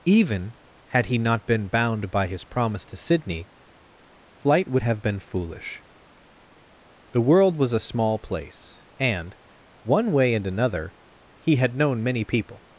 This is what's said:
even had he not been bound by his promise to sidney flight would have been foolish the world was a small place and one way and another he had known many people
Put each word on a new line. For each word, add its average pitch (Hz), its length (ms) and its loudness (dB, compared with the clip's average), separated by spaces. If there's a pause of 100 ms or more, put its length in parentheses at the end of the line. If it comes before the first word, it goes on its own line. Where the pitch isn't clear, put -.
even 120 500 2 (300)
had 123 220 2
he 120 100 0
not 113 280 0
been 110 220 0
bound 113 420 0
by 98 180 0
his 90 160 -8
promise 113 420 -4
to - 100 -16
sidney 95 540 -4 (800)
flight 156 380 0
would 131 140 0
have 113 200 0
been 101 180 -2
foolish - 640 -8 (1300)
the 120 80 2
world 170 360 4
was 127 160 0
a 113 60 0
small 110 400 -2
place - 640 -10 (160)
and 98 380 -2 (460)
one 196 300 2
way 127 220 4
and 98 120 -2
another 95 480 -4 (420)
he 156 200 2
had 123 200 0
known 135 260 0
many 120 220 -2
people - 420 -4 (120)